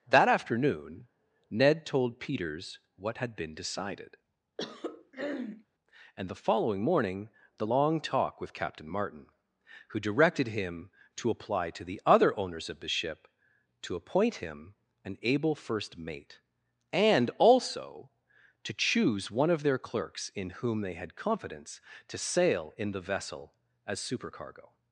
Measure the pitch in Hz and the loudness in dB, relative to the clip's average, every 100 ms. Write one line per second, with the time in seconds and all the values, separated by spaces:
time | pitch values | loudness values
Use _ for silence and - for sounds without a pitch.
0 | - 131 208 208 - 117 139 82 73 90 | 6 6 8 4 2 2 2 0 -8 -16
1 | 127 _ _ _ _ 104 139 160 - 139 | -18 _ _ _ _ 4 6 4 0 2
2 | 123 - - 135 85 78 - - _ _ | 2 -2 -6 -4 -4 -6 -10 -16 _ _
3 | 101 117 123 107 78 78 90 - 98 87 | -8 -4 -8 -6 -8 -8 -8 -6 -6 -8
4 | - - _ _ _ - - - - - | -14 -20 _ _ _ -10 -10 -8 -12 -12
5 | _ 254 285 269 220 - _ _ _ - | _ -8 -6 -6 -8 -10 _ _ _ -20
6 | - - 95 - - 220 143 98 120 175 | -20 -12 -10 -4 2 2 2 2 2 2
7 | 101 95 110 _ _ _ 110 127 147 160 | 2 -2 -10 _ _ _ 0 2 4 0
8 | - 131 82 - 90 - 82 - 78 98 | 0 0 0 -4 -12 -6 -6 -6 -8 -4
9 | 98 76 69 _ _ _ _ - - 110 | -6 -8 -20 _ _ _ _ -20 -8 -4
10 | 104 107 165 170 120 107 92 85 90 _ | -2 4 4 4 -2 -2 -4 -6 -14 _
11 | _ - 117 101 - 98 85 - 85 98 | _ -4 -2 -2 -2 -2 -2 -6 -10 -4
12 | - 214 180 110 95 82 - 78 82 - | 4 6 6 2 -4 -6 -10 -10 -6 -4
13 | 82 78 _ _ _ _ _ _ - 90 | -4 -8 _ _ _ _ _ _ -8 -8
14 | - 180 226 - 82 76 85 _ _ _ | 0 2 2 0 -10 -10 -16 _ _ _
15 | 101 95 117 143 156 147 - 110 - 87 | -12 -4 0 2 0 -2 -2 -4 -4 -10
16 | 80 71 - - _ _ _ _ _ 165 | -10 -10 -14 -20 _ _ _ _ _ 2
17 | 214 160 117 - 196 254 - - 67 71 | 4 4 2 6 8 8 4 -8 -10 -16
18 | 131 _ _ _ _ _ - 113 - 233 | -20 _ _ _ _ _ -10 -2 0 4
19 | 190 101 - 107 156 165 147 131 - 113 | 2 2 -4 0 2 2 2 0 -2 -4
20 | 80 - - - 92 - 120 110 98 85 | -4 -10 -10 -6 -8 -4 -2 -2 -4 -6
21 | 85 - 208 220 87 76 73 - - - | -10 -6 -2 -2 -4 -12 -14 -18 -20 -20
22 | - 92 - - 175 98 78 - 104 95 | -12 -8 0 4 4 4 -2 -6 -4 -4
23 | 90 95 - 73 71 _ _ _ - 98 | -2 -4 -4 -12 -14 _ _ _ -8 -8
24 | - 127 87 - 69 - - _ _ | -6 -8 -8 -12 -14 -14 -20 _ _